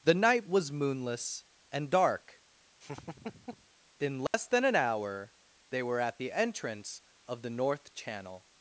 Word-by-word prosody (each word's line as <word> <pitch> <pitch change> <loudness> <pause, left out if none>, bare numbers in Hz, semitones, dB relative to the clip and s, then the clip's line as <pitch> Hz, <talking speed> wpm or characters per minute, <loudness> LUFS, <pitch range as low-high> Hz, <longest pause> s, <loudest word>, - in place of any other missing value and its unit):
The 165 +3 +8
night 230 +1 +5
was 180 -6 +3
moonless 130 -5 -3 0.3
and 145 0 -3
dark. 185 +3 +3 1.6
In 140 -2 -1
less 225 +12 -1
than 245 +2 +4
an 270 - +5
hour 100 -3 0 0.3
they 130 0 -1
were 120 0 0
at 120 +1 -2
the 130 0 -5
entrance 210 - -2 0.2
of 120 -1 -8
the 120 0 -8
north 135 +4 -2
channel. 95 -4 -10
130 Hz, 140 wpm, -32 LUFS, 120-175 Hz, 1.6 s, The